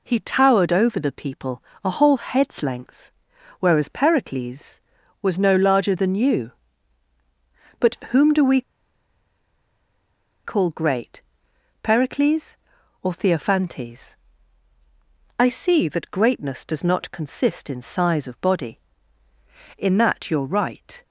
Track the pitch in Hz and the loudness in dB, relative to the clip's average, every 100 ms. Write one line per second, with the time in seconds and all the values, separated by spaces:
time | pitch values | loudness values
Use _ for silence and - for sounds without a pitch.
0 | _ 233 - - 269 226 175 175 233 175 | _ -2 -2 2 4 4 4 2 2 0
1 | 143 - 139 131 135 123 _ - 190 - | -4 -4 -10 -6 -8 -8 _ -8 -6 2
2 | 294 269 - 262 277 - 139 123 - - | 4 4 0 -2 -2 -2 -6 -6 -12 -20
3 | - _ _ _ - - 180 156 147 - | -20 _ _ _ -20 -2 2 2 0 0
4 | 294 320 - 135 123 131 - - _ _ | 2 2 -2 -8 -6 -10 -16 -20 _ _
5 | _ _ 196 175 196 190 196 196 196 185 | _ _ -4 0 2 4 4 2 0 -2
6 | 190 190 262 180 117 _ _ _ _ _ | -2 0 0 0 -4 _ _ _ _ _
7 | _ _ _ _ _ _ _ _ 226 - | _ _ _ _ _ _ _ _ 0 0
8 | - 254 302 302 269 262 _ _ _ _ | 0 4 6 6 4 2 _ _ _ _
9 | _ _ _ _ _ _ _ _ _ _ | _ _ _ _ _ _ _ _ _ _
10 | _ _ _ _ - 214 180 - 160 127 | _ _ _ _ -6 -2 -2 0 -2 -2
11 | - - _ _ _ _ _ _ - 226 | -6 -20 _ _ _ _ _ _ 0 2
12 | 254 - 285 311 - - _ _ _ _ | 2 0 0 0 -4 -18 _ _ _ _
13 | 185 170 196 165 - 190 180 - 120 120 | -6 0 0 2 2 0 -2 -8 -12 -12
14 | - _ _ _ _ _ _ _ _ _ | -20 _ _ _ _ _ _ _ _ _
15 | _ _ _ - 247 - - 349 165 170 | _ _ _ -2 0 0 0 0 0 -4
16 | - 185 226 247 143 127 - 156 175 180 | -6 0 0 0 -6 -8 -6 -4 0 -2
17 | - - 151 - 247 - - 127 - - | -4 -10 -10 -2 -2 -2 -10 -10 -6 -2
18 | 175 160 131 120 185 185 117 113 _ _ | 0 -2 -6 -4 -2 -2 -4 -12 _ _
19 | _ _ _ _ _ _ - - 196 190 | _ _ _ _ _ _ -20 -6 0 2
20 | 226 - - 151 135 196 147 110 - - | 0 -2 -4 -4 -2 -4 -4 -8 -20 -20
21 | _ | _